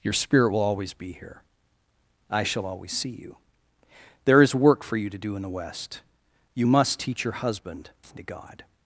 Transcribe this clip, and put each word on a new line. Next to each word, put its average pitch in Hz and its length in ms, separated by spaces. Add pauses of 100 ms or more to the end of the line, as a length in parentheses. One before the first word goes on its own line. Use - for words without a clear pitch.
Your 101 100
spirit 120 380
will 104 100
always 101 320
be 90 180
here. - 320 (840)
I 104 140
shall 98 220
always 92 260
see 123 260
you. - 200 (880)
There 135 160
is 135 140
work 139 280
for - 140
you 104 120
to 98 80
do 101 180
in 98 60
the 95 80
West. 90 520 (540)
You 120 120
must 131 340
teach - 260
your 110 100
husband 92 560 (220)
the 135 60
To 139 80
God. - 400 (220)